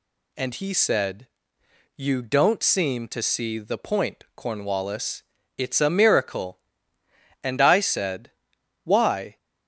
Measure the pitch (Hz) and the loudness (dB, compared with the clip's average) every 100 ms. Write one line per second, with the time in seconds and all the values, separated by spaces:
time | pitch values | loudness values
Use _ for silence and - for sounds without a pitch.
0 | _ _ _ - 131 - 196 190 - 110 | _ _ _ -8 -6 -6 -6 -2 0 0
1 | 98 98 127 _ _ _ _ _ _ - | 0 -6 -18 _ _ _ _ _ _ -6
2 | 139 131 117 139 180 226 - - 156 123 | -2 -2 2 4 4 2 0 0 0 -2
3 | 117 123 - - 113 110 107 117 - 208 | -6 -6 -4 -2 -4 -4 -4 -6 -2 -2
4 | 127 - - - 123 107 101 98 98 107 | -2 -4 -20 -10 -6 -6 -2 -2 -2 -4
5 | - - _ _ _ - 127 - 151 180 | -6 -10 _ _ _ -8 -4 0 2 4
6 | 220 160 - 113 92 - _ _ _ _ | 6 4 2 -8 -8 -12 _ _ _ _
7 | _ _ _ _ 135 127 139 190 196 - | _ _ _ _ -6 4 6 6 2 -2
8 | 98 95 117 _ _ _ _ _ - 208 | -4 -6 -12 _ _ _ _ _ 0 2
9 | 208 98 104 _ _ _ | 2 -2 -8 _ _ _